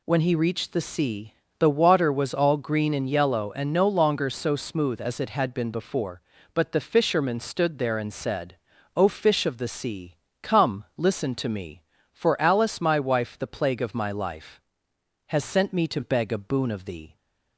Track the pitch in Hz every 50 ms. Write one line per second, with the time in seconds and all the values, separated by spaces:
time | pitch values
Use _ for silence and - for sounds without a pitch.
0 | _ - 170 165 156 180 170 156 160 175 180 - - - - 170 156 - - -
1 | 151 123 107 101 110 110 _ _ _ _ _ _ 165 156 143 143 165 170 185 180
2 | 175 151 139 135 139 127 - 139 143 143 151 151 127 - 151 151 151 151 151 139
3 | 135 131 139 143 147 139 127 110 104 104 - 135 143 143 151 170 190 208 202 180
4 | 156 151 147 139 143 131 - - - 156 147 139 - - - 160 151 135 117 -
5 | 107 120 123 - 135 - - 147 135 127 120 127 120 117 110 113 - - - 135
6 | 107 92 90 - _ _ _ - - _ _ 165 160 _ - 151 - - - 226
7 | 226 - - 165 139 131 120 120 - - - - 175 175 156 123 127 117 113 110
8 | 107 107 104 - - 120 104 90 87 87 - _ _ _ _ _ _ _ _ 170
9 | 190 202 - - - 220 202 - - 170 127 117 127 113 - - - 123 104 95
10 | 90 90 _ _ _ _ _ _ - - 220 214 185 127 95 104 - _ _ -
11 | 160 185 190 - - 135 120 - - 120 107 101 90 80 76 - _ _ _ _
12 | _ _ _ _ - 170 143 - 147 165 185 208 226 214 - - 175 160 156 151
13 | 135 131 131 123 120 - - _ 135 - - - 156 139 131 110 127 107 - 117
14 | 107 104 101 104 101 87 80 80 - - - _ _ _ _ _ _ _ _ _
15 | _ _ _ _ _ _ - 147 - - - 190 196 196 - 180 165 156 - 147
16 | 123 _ 135 120 113 98 117 104 98 _ 139 135 131 120 110 98 92 98 90 80
17 | 78 78 _ _ _ _ _ _ _ _ _